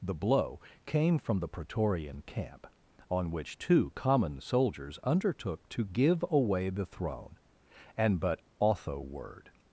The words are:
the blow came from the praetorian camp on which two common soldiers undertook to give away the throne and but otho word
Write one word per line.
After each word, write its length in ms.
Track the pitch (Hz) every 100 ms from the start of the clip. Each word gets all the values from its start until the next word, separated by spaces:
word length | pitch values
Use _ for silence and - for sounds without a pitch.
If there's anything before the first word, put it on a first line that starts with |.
the 140 | 92
blow 440 | 80 98 131 69 67 - -
came 340 | - 151 160 165
from 200 | - 98
the 80 | 82
praetorian 760 | - 78 - 107 87 73 69
camp 440 | - - 85 69 - _ _ - -
on 200 | 90 85
which 280 | 82 71 -
two 340 | - 175 104
common 500 | - 131 135 85 69
soldiers 560 | - 123 127 - 69 -
undertook 640 | - 170 202 - - 80 _
to 160 | -
give 400 | 101 92 143 175 -
away 380 | 151 113 92 95
the 160 | 95
throne 540 | 92 - 85 - - - _ _ _ - - -
and 240 | 110 92
but 200 | 90 82 _ _
otho 400 | 104 101 - 69
word 500 | 67 69 58 - - _ _